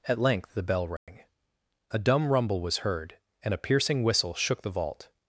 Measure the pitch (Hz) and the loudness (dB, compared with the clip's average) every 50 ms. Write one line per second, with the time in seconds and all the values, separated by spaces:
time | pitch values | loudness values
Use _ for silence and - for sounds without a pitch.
0 | _ - 127 113 120 135 120 92 - _ _ 107 90 90 95 92 90 85 85 - | _ -2 0 2 2 2 2 0 -4 _ _ -4 -2 0 0 0 0 -4 -6 -10
1 | _ - 92 - - _ _ _ _ _ _ _ _ _ _ _ _ _ - 110 | _ -16 -20 -20 -20 _ _ _ _ _ _ _ _ _ _ _ _ _ -6 0
2 | 101 123 131 147 156 143 139 131 120 104 101 90 87 87 85 - - 104 92 80 | 2 4 4 4 4 2 2 2 2 2 0 0 0 -2 -4 -2 -2 -2 -2 -2
3 | 80 87 - _ _ _ _ _ - 113 101 - - - 135 139 - - 151 131 | -6 -10 -16 _ _ _ _ _ -2 -2 -2 -2 0 2 2 2 2 2 0 2
4 | 117 113 113 - - 87 85 - - - - - - 104 90 92 82 73 - _ | 2 2 2 2 0 -2 -4 -4 -2 -2 -2 -2 -2 -4 -2 -2 -4 -4 -6 _
5 | - _ _ _ _ | -18 _ _ _ _